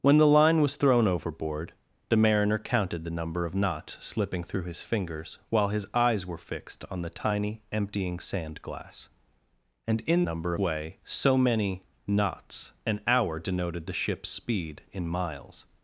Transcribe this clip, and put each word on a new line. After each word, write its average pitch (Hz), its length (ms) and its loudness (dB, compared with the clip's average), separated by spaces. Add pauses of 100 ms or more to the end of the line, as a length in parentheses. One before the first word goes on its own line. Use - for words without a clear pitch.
When 143 160 6
the 151 80 8
line 156 360 6
was 143 160 2
thrown 123 300 4
overboard 82 640 -2 (360)
the 113 80 4
mariner 107 400 4
counted 98 460 -2
the 82 140 -4
number 82 280 -2
of 82 80 -6
knots 92 500 -2
slipping 92 400 -2
through 92 200 -4
his 85 180 -8
fingers 82 560 -6 (140)
while 104 160 2
his 104 260 -2
eyes 117 320 0
were 87 140 -8
fixed - 500 -12
on 90 140 -4
the 85 80 -6
tiny 104 500 -4 (100)
emptying 98 480 -2
sand 80 440 -6
glass, - 460 -12 (760)
and 110 140 0
in 175 260 2
number 82 320 -2
way 80 460 -2
so - 340 2
many 110 480 0 (220)
"knots" - 640 -2 (140)
an 104 200 -2
hour 107 320 2
denoted 87 480 -4
the - 80 -6
ship's - 360 -4
speed 85 520 -6 (100)
in 87 160 -4
miles. 82 580 -6 (180)